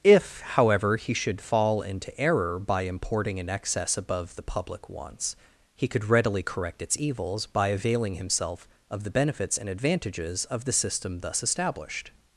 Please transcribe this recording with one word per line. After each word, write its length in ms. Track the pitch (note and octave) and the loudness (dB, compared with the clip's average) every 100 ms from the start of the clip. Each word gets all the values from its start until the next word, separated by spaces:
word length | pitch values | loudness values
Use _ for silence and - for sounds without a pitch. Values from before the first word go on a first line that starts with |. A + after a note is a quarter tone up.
If, 380 | G3 G#3 - - | 10 8 8 -14
however, 560 | - - A2+ G2+ G2+ A2 | 0 4 6 6 4 0
he 160 | - | 0
should 280 | B2 - F#2 | -2 -2 -4
fall 420 | - A2+ G#2+ G#2+ | 0 2 4 2
into 340 | F#2+ F#2+ - - | -2 -8 -8 -2
error 380 | C#3+ D3+ F2 F2+ | 0 2 0 -4
by 260 | G#2 F#2+ | -2 -2
importing 560 | F#2 F2+ - A2 G#2 F#2+ | -2 -6 -4 -2 -2 -4
an 100 | F2+ | -4
excess 480 | G2 - - F2 - | -4 -2 -2 -2 -4
above 380 | F#2+ F#2 E2+ | -2 -4 -4
the 60 | - | -10
public 480 | - - F2+ F2+ - | -6 -6 -6 -12 -12
wants, 460 | - - - - - - _ _ - | -12 -12 -6 -6 -6 -18 _ _ -4
he 120 | C3 | -2
could 180 | A#2+ G#2 | 0 4
readily 360 | A#2 A2+ G2+ | 4 6 0
correct 400 | - - E2+ - | -2 -4 -6 -8
its 160 | F2 - | -4 -2
evils 480 | D3 A#2+ E2+ G#2 - | -2 -2 -4 -4 -2
by 220 | G#2+ G2+ | 2 2
availing 480 | G2+ A2+ A#2 G#2+ E2+ | 2 2 0 0 -4
himself 500 | F#2 - E2 F2+ - _ _ | -4 -2 -2 -6 -14 _ _
of 140 | G#2 | -8
the 60 | G#2 | -2
benefits 480 | B2+ D3 - A#2+ - | 2 2 0 -2 -2
and 120 | G#2+ | -4
advantages 760 | F#2+ C#3 F3+ - F2+ E2 F2+ - | -2 0 0 -2 -4 -4 -4 -4
of 200 | B2 C3 | -4 0
the 60 | |
system 480 | A2+ G2+ - F#2+ F2 | 0 0 -4 -6 -6
thus 220 | F2 - | -4 -4
established. 720 | - - F3+ A2 D2+ - - - _ | -2 -2 -2 -4 -8 -10 -12 -20 _